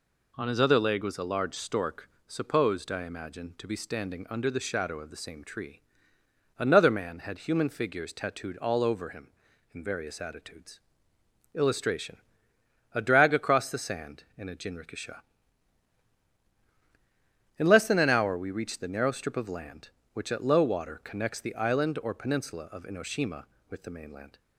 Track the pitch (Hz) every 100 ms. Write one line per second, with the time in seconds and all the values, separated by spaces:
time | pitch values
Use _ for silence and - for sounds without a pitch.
0 | _ _ _ - 120 117 135 135 107 104
1 | 101 95 90 98 92 - - 110 85 -
2 | - _ _ - - 156 127 92 - 92
3 | 87 85 78 87 87 85 92 104 - 117
4 | 98 90 98 113 127 127 - 110 90 78
5 | 76 82 - 78 73 - 76 - _ _
6 | _ _ _ _ _ - 123 180 160 107
7 | 87 85 101 95 - 165 147 - 107 87
8 | 80 - 104 - 98 87 117 120 117 107
9 | 82 - 69 _ _ _ _ 90 82 92
10 | 76 - 87 78 - 82 - - _ _
11 | _ _ _ _ _ 156 143 120 117 82
12 | - - _ _ _ _ _ _ _ 117
13 | 110 131 151 143 - 135 - 131 - 87
14 | 73 71 _ - 95 85 101 85 80 -
15 | - - _ _ _ _ _ _ _ _
16 | _ _ _ _ _ _ _ _ _ _
17 | _ _ _ _ _ - 160 214 214 190
18 | 147 120 104 90 95 98 113 - 90 101
19 | 131 131 - 127 107 87 76 78 - _
20 | _ - - 113 123 156 139 90 80 76
21 | - 101 113 - 117 - 113 131 151 143
22 | 113 101 127 139 - 85 80 92 85 95
23 | 82 - 123 73 - _ _ - - 85
24 | 76 71 71 _ _